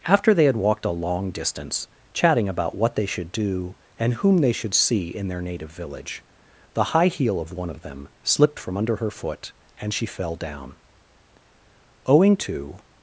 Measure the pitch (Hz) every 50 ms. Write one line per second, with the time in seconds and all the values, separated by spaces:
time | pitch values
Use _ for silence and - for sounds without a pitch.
0 | - - 190 - - 226 208 175 151 139 120 113 92 104 107 - - 101 87 85
1 | 85 87 90 90 98 95 90 80 78 - - - 76 - - - - _ _ _
2 | _ _ _ - - 170 156 123 104 98 87 92 85 87 - 95 110 123 - -
3 | 104 95 - - 85 85 - - 107 101 95 92 90 90 - _ _ _ _ -
4 | 113 120 120 - - 196 196 175 147 123 117 - - 104 - - - - 120 101
5 | 87 85 - 101 98 92 90 90 87 90 90 78 80 78 78 - 85 73 73 67
6 | - - - - _ _ _ _ _ _ _ _ _ _ _ 113 110 - - 160
7 | 175 185 - - 135 113 98 87 80 80 87 87 90 87 73 67 - 78 69 69
8 | 71 - _ _ _ - - - 147 147 - - - - 92 98 107 113 113 101
9 | 113 107 - - - 80 76 - - - _ _ _ _ _ - 104 107 - -
10 | 117 - - - 92 82 85 80 85 76 71 69 67 67 65 _ _ _ _ _
11 | _ _ _ _ _ _ _ _ _ _ _ _ _ _ _ _ _ _ _ _
12 | _ - 135 160 190 202 202 185 - - 85 71 71 71 95 95 _ _ _ _